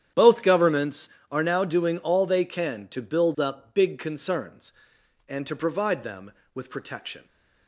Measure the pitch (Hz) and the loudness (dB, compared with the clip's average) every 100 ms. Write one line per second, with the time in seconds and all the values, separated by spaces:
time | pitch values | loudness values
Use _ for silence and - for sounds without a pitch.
0 | _ - 233 226 190 180 170 147 147 - | _ 8 8 8 4 6 4 2 0 -4
1 | - - _ 147 160 180 190 170 170 170 | -8 -16 _ -4 0 0 0 0 0 -2
2 | 165 185 185 185 180 175 165 110 98 131 | 0 0 2 0 0 -4 -6 -6 -10 -10
3 | 107 165 170 151 139 135 - 202 190 143 | -4 0 0 0 -4 -6 -4 0 0 -2
4 | 156 151 - 170 92 - - _ _ _ | -10 -6 -4 -4 -6 -16 -20 _ _ _
5 | _ _ - 139 139 147 160 151 208 160 | _ _ -12 -10 -8 -4 -4 -2 -2 -4
6 | 110 95 98 _ _ 131 127 135 - 123 | -6 -14 -18 _ _ -14 -12 -12 -12 -12
7 | - - _ _ _ _ | -12 -14 _ _ _ _